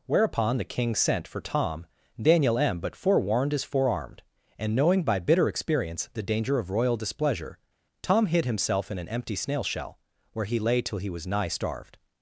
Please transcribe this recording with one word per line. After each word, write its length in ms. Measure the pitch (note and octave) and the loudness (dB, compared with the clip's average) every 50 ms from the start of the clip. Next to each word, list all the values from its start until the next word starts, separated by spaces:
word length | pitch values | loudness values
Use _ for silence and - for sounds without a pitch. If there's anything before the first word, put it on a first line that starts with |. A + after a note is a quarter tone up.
| _ | _
Whereupon 500 | - C3+ F#3 A3 - - - A2 A2 B2+ | 2 2 2 2 2 2 0 0 2 0
the 60 | B2 F#2 | 0 -2
King 300 | - - - A#2+ A#2 A2 | -4 -2 -2 0 0 0
sent 320 | - - - B2 F2+ D#2+ | 0 0 0 0 -2 -2
for 140 | - - G2+ | -6 -10 -10
Tom; 440 | - - - D3+ B2+ E2+ D#2 D#2+ E2 _ _ _ _ _ _ - | -8 -2 -2 0 0 0 -4 -8 -10 _ _ _ _ _ _ 0
daniel 380 | A2 D3+ E3+ E3 C#3+ B2 A#2 | 4 4 6 6 4 4 2
m 220 | A#2+ C#3+ C3 F#2 F2 | 2 2 0 0 -2
but 160 | E2 F2+ - | -4 -6 -8
forewarned 580 | - - F3+ G3+ D#3 G2+ F#2+ G#2+ B2 C3+ D3 D3 | -2 0 2 2 4 2 2 0 0 0 0 -2
is 100 | C#3 - | -4 -4
forearmed, 600 | - - C3+ C3+ B2+ G2+ D#2+ C#2 A1+ G#1+ - _ _ _ _ _ _ _ | -2 0 2 2 2 2 0 -4 -8 -14 -20 _ _ _ _ _ _ _
and 180 | - G#2+ G#2+ A2 | -6 -2 0 2
knowing 280 | B2 C#3+ E3 F#3+ F#3+ D#3+ | 2 4 4 4 2 2
by 160 | B2 G#2 F#2+ | 2 0 0
bitter 280 | F2+ C#3 E3 F#3 D#3 | 2 2 4 4 4
experience 640 | G#2+ - - - - D#3 C3+ F#2+ E2 E2+ - - - _ | 0 0 -4 -2 0 0 0 0 -2 -4 -8 -8 -8 _
the 80 | A2 F#2+ | -6 -2
danger 340 | G#2 A2 A2 A2 A2+ C#3 | -2 0 0 0 0 -2
of 140 | C3 F#2+ F2 | -2 -2 0
royal 260 | F#2+ A2 B2 B2+ A#2+ | 0 0 2 2 0
displeasure, 640 | A2 A2 - - - D3+ D3 A2+ D#2+ D#2+ B1+ - _ _ _ _ _ _ _ _ _ | 0 -4 -8 -4 -2 -2 0 0 -2 -6 -10 -12 _ _ _ _ _ _ _ _ _
Tom 240 | - - F#3+ A3 A3+ | 0 2 2 2 2
hid 180 | E3+ D#3 F3 C#3 | 2 2 2 2
himself 460 | B2 A2+ G#2 - - G2+ G2 G2 - | 0 -2 -2 0 0 0 0 0 -2
in 80 | G#2 | -6
an 100 | F#2 F2 - | -6 -4 -4
empty 260 | A2 B2 B2 - G#2 | -6 -6 -4 -4 -6
snail 260 | F#2 - - C#3+ C#3 | -4 -4 -4 -4 -4
shell, 380 | - - - - C2+ - - _ _ _ _ _ _ _ _ | -4 -4 -6 -6 -8 -8 -12 _ _ _ _ _ _ _ _
where 120 | A2 G#2 | -6 -2
he 120 | G2+ A#2 | -2 -2
lay 240 | A2+ G#2+ A2+ B2 B2 | 0 2 2 2 2
till 160 | A#2+ - A2 | 0 -2 -4
he 120 | F#2 F#2 G2 | -4 -4 -4
was 160 | F2 E2+ D#2+ | -6 -6 -4
nigh 220 | F#2 G2+ G#2 G2 F2 | -2 -2 0 0 -2
starved. 500 | - - - E2+ C#2 A#1 - - - _ _ _ _ _ | -4 -4 -4 -4 -4 -6 -10 -16 -20 _ _ _ _ _